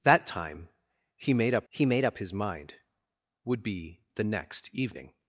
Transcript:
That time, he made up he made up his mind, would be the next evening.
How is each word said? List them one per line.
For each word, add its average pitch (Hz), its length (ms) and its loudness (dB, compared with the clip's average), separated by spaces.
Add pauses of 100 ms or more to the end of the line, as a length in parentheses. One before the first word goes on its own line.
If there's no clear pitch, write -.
That 156 220 6
time, 82 440 -10 (460)
he - 180 0
made 120 200 4
up 113 160 0
he - 160 0
made 127 180 2
up 117 160 0
his 92 160 -8
mind, 90 420 -6 (680)
would 117 180 -2
be 87 380 -8 (160)
the 107 80 -2
next 104 500 -6
evening. 98 400 -8 (140)